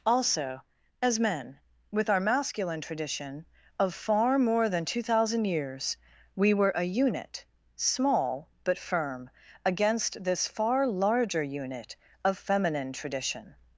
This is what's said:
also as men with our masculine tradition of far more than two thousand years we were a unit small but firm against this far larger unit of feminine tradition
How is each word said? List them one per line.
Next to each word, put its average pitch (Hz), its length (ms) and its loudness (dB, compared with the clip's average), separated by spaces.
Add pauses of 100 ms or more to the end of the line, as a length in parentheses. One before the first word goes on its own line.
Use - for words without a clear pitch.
also 175 560 2 (400)
as 240 180 2
men 156 400 -2 (320)
with 208 180 0
our 196 100 4
masculine 196 640 0
tradition 151 640 -6 (340)
of 190 140 2
far 226 480 2
more 226 300 4
than 170 160 0
two 240 180 -4
thousand 226 420 2
years 139 520 -2 (380)
we 208 180 4
were 202 220 4
a 180 80 0
unit 185 640 -2 (300)
small 156 760 0 (140)
but 180 160 2
firm 135 500 -4 (360)
against 202 580 0
this 180 240 0
far 254 400 0
larger 202 560 2
unit 135 520 -6 (280)
of 196 140 2
feminine 156 560 0
tradition 131 600 -6 (220)